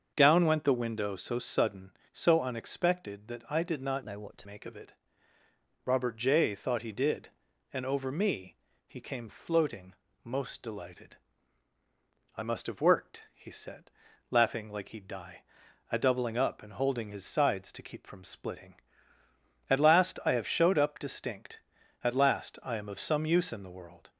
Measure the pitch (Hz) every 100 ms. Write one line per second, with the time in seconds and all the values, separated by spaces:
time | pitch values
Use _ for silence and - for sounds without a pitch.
0 | _ - 143 170 165 156 143 120 117 107
1 | 104 98 - 120 - - 113 98 95 _
2 | _ - - 160 127 117 - - 175 180
3 | - 101 107 120 - 156 170 147 135 135
4 | 113 104 104 - 101 104 120 110 98 _
5 | _ _ _ _ _ _ _ _ - 131
6 | 123 110 123 151 135 101 - 120 117 101
7 | 143 107 - _ _ _ _ 135 127 139
8 | 131 147 208 107 92 _ _ _ _ 131
9 | - 127 117 - - 165 151 98 90 -
10 | _ _ 117 131 131 - 117 104 90 90
11 | - - _ _ _ _ _ _ _ _
12 | _ _ _ - 113 113 - 104 160 175
13 | - - - _ - - - 98 _ _
14 | - _ _ 123 113 117 107 104 98 110
15 | 95 98 90 - _ _ - _ _ 117
16 | 131 127 120 113 127 - 104 101 135 123
17 | 107 101 - - 139 98 - - - -
18 | - 95 92 - 120 90 95 - _ _
19 | _ _ _ _ _ _ _ 135 151 170
20 | 175 - 165 123 107 - 170 170 147 -
21 | 143 - 127 101 - - _ _ _ _
22 | 123 127 139 101 - - 135 113 101 98
23 | - 151 156 170 170 107 95 92 87 92
24 | -